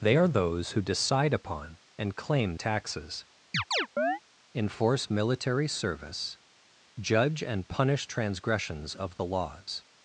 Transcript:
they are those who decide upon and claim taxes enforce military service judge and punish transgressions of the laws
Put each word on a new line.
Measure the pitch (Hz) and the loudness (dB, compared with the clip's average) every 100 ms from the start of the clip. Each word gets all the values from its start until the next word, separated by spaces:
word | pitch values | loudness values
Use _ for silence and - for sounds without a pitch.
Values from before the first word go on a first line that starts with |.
they | 104 143 | 6 6
are | 180 | 6
those | 117 87 85 85 | 4 4 2 0
who | 113 | 0
decide | 95 92 - 135 151 | 0 0 2 2 4
upon | 135 - 78 76 82 _ | 2 -2 -8 -8 -16 _
and | - 101 | -6 -6
claim | - - 147 104 | -6 0 2 2
taxes | 82 110 107 - - 76 - - _ _ - - 1077 302 - 339 855 _ _ _ - | 0 -2 -2 -4 -10 -10 -14 -14 _ _ -6 -4 -4 -2 0 0 -2 _ _ _ -4
enforce | 104 - 113 131 - | -4 2 2 2 0
military | 104 110 127 135 127 151 | 0 0 0 0 -2 -2
service | - 104 76 76 - - - _ _ _ _ _ - | -2 -4 -4 -8 -8 -10 -10 _ _ _ _ _ -10
judge | 98 110 135 156 | 2 4 4 0
and | - 104 90 | -2 -4 -2
punish | - 135 139 - | 2 2 2 -2
transgressions | - 107 95 - 107 - 78 76 - | -2 -2 -2 0 0 0 -6 -6 -6
of | 95 - | -8 -4
the | 90 | -2
laws | 92 85 - - - - _ | -2 -4 -8 -12 -12 -14 _